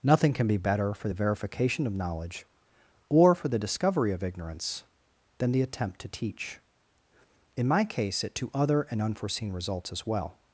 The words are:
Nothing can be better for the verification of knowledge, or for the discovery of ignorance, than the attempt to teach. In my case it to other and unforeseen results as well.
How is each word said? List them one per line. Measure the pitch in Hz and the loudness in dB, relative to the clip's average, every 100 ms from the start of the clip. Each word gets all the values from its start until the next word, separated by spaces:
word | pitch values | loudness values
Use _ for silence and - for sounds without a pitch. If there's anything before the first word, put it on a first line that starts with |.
Nothing | 131 156 156 | 6 6 6
can | 135 113 | 2 2
be | 104 | 2
better | 95 101 101 | 2 2 0
for | 104 107 | -2 -6
the | |
verification | 92 104 104 104 - 123 - 131 | 0 0 0 -6 -2 -2 0 -2
of | |
knowledge, | 95 87 82 85 - - _ _ _ _ _ _ | -2 -4 -4 -8 -12 -18 _ _ _ _ _ _
or | 151 180 175 | 8 8 6
for | 139 | 0
the | 117 | -2
discovery | 107 - 185 180 110 | -2 -2 0 2 0
of | 92 | 0
ignorance, | 92 90 82 80 - - - _ _ _ _ _ | -4 -6 -10 -8 -10 -10 -14 _ _ _ _ _
than | 123 | 0
the | 131 | 2
attempt | 131 - 110 - | 0 -2 -6 -6
to | 101 | -14
teach. | - 113 - - - _ _ _ _ _ _ _ _ _ - | -6 -8 -6 -12 -14 _ _ _ _ _ _ _ _ _ -4
In | 123 | 2
my | 175 | 2
case | 214 - 101 - | 0 -2 -4 -4
it | 107 - | -6 -6
to | 127 | -6
other | 135 143 147 143 | -2 2 2 0
and | 110 | -2
unforeseen | 110 107 101 - 107 | -2 -4 -6 -6 -6
results | 90 87 92 - | -6 -4 -6 -6
as | - - | -8 -4
well. | 110 82 - _ | -4 -4 -12 _